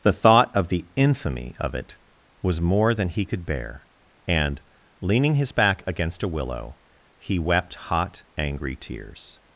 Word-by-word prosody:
The - - +6
thought 115 +2 +8
of 95 -4 +1
the 85 -2 -2
infamy 70 - +1
of - - -4
it - - -8 0.4
was 90 -3 0
more 105 +7 +3
than 105 -5 -1
he 95 +5 -2
could 90 -2 -6
bear, 70 -7 -6 0.4
and, 75 -5 +1 0.4
leaning 125 +11 +3
his 140 -2 +2
back 100 -1 +3
against 85 0 -3
a - - +1
willow, 65 -8 -6 0.4
he 95 - -3
wept 90 +2 +1
hot, - - -3
angry 70 -3 -4
tears. - - -10
90 Hz, 155 wpm, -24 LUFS, 80-105 Hz, 0.4 s, thought